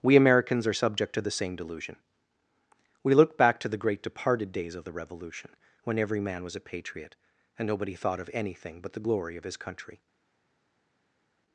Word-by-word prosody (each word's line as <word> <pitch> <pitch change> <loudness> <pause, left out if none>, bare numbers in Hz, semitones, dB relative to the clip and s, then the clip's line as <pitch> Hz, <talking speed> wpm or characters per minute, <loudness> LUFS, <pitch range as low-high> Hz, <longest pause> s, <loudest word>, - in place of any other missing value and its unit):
We 130 +3 +8
Americans 125 -3 +7
are 110 - +2
subject 110 -1 0
to - - -1
the 105 - -3
same 95 -3 -3
delusion. 85 -3 -10 1.1
We 135 - +5
look 155 +2 +8
back 120 -3 +6
to - - -4
the 110 - -4
great 100 0 -2
departed 115 -6 -1
days 85 -2 -6
of 90 -3 -12
the - - -11
Revolution, 85 0 -11 0.4
when 115 -1 -2
every 110 -1 0
man 95 -3 -5
was 90 -1 -10
a - - -8
patriot, 90 -1 -11 0.4
and 115 - -4
nobody 105 -2 -3
thought 95 +1 -3
of 90 - -10
anything 90 -6 -7
but - - -12
the 110 0 -10
glory 95 -7 -2
of 85 - -15
his - - -7
country. - - -13
105 Hz, 185 wpm, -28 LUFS, 90-115 Hz, 1.1 s, We